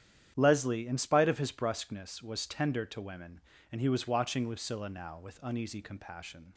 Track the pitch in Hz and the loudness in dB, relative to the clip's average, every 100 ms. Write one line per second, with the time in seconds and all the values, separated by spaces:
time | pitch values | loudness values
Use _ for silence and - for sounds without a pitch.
0 | _ - - - 143 147 127 113 120 131 | _ -20 -8 6 8 8 4 -2 0 -4
1 | - 151 160 143 135 - 117 110 - 104 | 4 6 6 4 -2 0 -2 -2 -6 -8
2 | 92 - 113 110 - - 147 123 110 113 | -10 -12 -8 -6 -6 -2 0 0 -4 -8
3 | 98 90 85 85 _ - - 113 131 123 | -8 -10 -12 -16 _ -20 -10 0 2 2
4 | 120 120 123 135 117 113 - 113 101 92 | 4 2 2 0 -2 -4 -6 -4 -4 -6
5 | 85 80 95 - 127 120 110 104 - 101 | -8 -10 -14 -10 -4 -4 -4 -8 -10 -12
6 | - 85 - 85 82 | -10 -12 -12 -14 -18